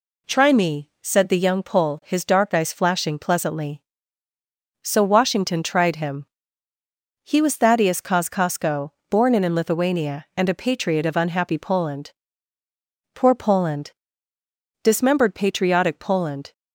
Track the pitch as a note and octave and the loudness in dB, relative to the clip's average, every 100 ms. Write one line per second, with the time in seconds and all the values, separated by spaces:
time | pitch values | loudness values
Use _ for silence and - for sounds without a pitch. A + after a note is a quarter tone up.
0 | _ _ - C4 C#4 B3+ F3 D3 D3 _ | _ _ -4 2 4 4 2 -4 -10 _
1 | - G3+ F#3+ F#3 F#3 F#3+ - F#3+ D#3 D3 | 0 0 2 2 2 0 0 0 0 -4
2 | - F3+ - F#3+ G3+ E3+ D#3+ - F3+ F#3 | -6 -6 0 0 2 -2 -2 -2 -2 0
3 | D#3+ D3+ - F3 E3 D#3 D3 D3 _ _ | -4 -6 -2 -2 -2 -6 -8 -10 _ _
4 | _ _ _ _ _ _ _ _ - A3 | _ _ _ _ _ _ _ _ -2 0
5 | G3+ G#3 B3+ G#3 F#3 E3 D#3+ F#3 F3 D#3+ | 4 4 2 -2 -2 -4 -2 0 0 -2
6 | D3+ C#3 C#3+ _ _ _ _ _ _ _ | -8 -8 -14 _ _ _ _ _ _ _
7 | _ _ - D4 D4+ - A3+ A#3 G3 F3+ | _ _ -2 0 0 2 2 4 2 0
8 | - F3+ E3+ - F3+ - D#3+ D3 C#3+ _ | -2 -2 -2 -4 -4 -2 -4 -4 -8 _
9 | _ G#3 B3+ A#3 F3+ E3+ E3 E3 F3 F3 | _ 0 2 2 2 -2 -2 -2 -2 -2
10 | D3 C#3+ - - F#3 F3+ B3 B3+ - D#3 | -4 -8 -10 -4 -2 -2 -4 -4 -2 0
11 | D#3+ E3+ E3+ F3 F3 D#3 - F#3 D#3+ C#3 | 0 -2 -2 -2 -4 -6 -2 -2 -2 -8
12 | D3 _ _ _ _ _ _ _ _ _ | -14 _ _ _ _ _ _ _ _ _
13 | _ - B3+ B3 - F#3+ F3 D3 D3 _ | _ 2 2 2 2 2 0 -4 -8 _
14 | _ _ _ _ _ _ _ _ A3 A3 | _ _ _ _ _ _ _ _ 0 2
15 | B3+ C#4+ A3+ - G3+ - F#3 F3+ F3+ D3+ | 2 2 0 0 -4 0 0 2 0 -4
16 | - F#3+ E3 C#3 C#3 _ _ | -2 -2 -2 -6 -12 _ _